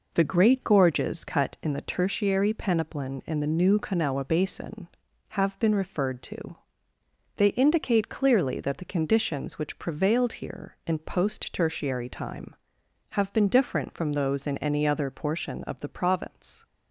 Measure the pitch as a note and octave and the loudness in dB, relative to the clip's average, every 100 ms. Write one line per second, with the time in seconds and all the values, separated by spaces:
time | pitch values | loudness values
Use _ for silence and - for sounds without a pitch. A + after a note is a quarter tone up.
0 | _ - D#3 F3 G#3 C4 - G3+ F3+ - | _ 0 2 4 4 4 4 6 6 4
1 | C3 - - D#3 C3 - D#3 C#3 - - | -2 -4 -2 0 -2 -2 -4 -4 -4 -2
2 | F#3 - G3+ F#3+ G3+ A3 - E3 D#3+ D3 | -2 0 0 2 0 0 0 0 0 -4
3 | C3 C3+ - D3+ D3 E3 F#3 G#3 - F3 | -6 -6 -4 -2 0 2 4 2 2 0
4 | D#3 C3+ C3+ E3 F#3+ - - - E3+ _ | 0 -2 0 0 0 -4 -10 -10 -14 _
5 | _ _ _ - G3 - A3 G#3 F#3+ - | _ _ _ -2 -2 0 0 2 -2 -2
6 | C3+ B2+ - - - E3 _ _ _ _ | -2 -2 -8 -10 -10 -12 _ _ _ _
7 | _ _ _ - G3+ G#3 C#4+ D4+ - A3+ | _ _ _ 0 2 4 4 4 2 2
8 | - - C4+ A3+ C3+ - C#3 C#3 - F3 | 2 0 4 4 2 -2 -2 -4 -2 -2
9 | D#3 A3 - C#3+ C3 - D#3 - - D3+ | 2 2 2 -4 -6 -6 -8 -4 -6 0
10 | F#3+ A#3+ B3 - - - - _ - D#3+ | 2 2 0 -4 -10 -10 -14 _ -4 -4
11 | - - G#3 - - - E3 - C#3 B2+ | -2 0 0 -2 -8 -2 -2 0 -4 -4
12 | B2 - - - - - _ _ _ _ | -6 -6 -8 -8 -12 -16 _ _ _ _
13 | _ - G3 A3 G3+ A#3+ C4 D#3 - - | _ -2 0 2 4 4 2 -4 -6 -4
14 | D3+ D3 C#3 C#3 - C#3 D3+ D3 D3+ C#3+ | -2 0 0 0 -2 -2 0 0 0 0
15 | C#3 - D3+ D#3+ - B2+ - - C3+ - | -2 -4 -4 -4 -6 -6 -8 -8 -8 -2
16 | F3+ F3+ - _ - - _ _ _ | -2 -2 -4 _ -18 -18 _ _ _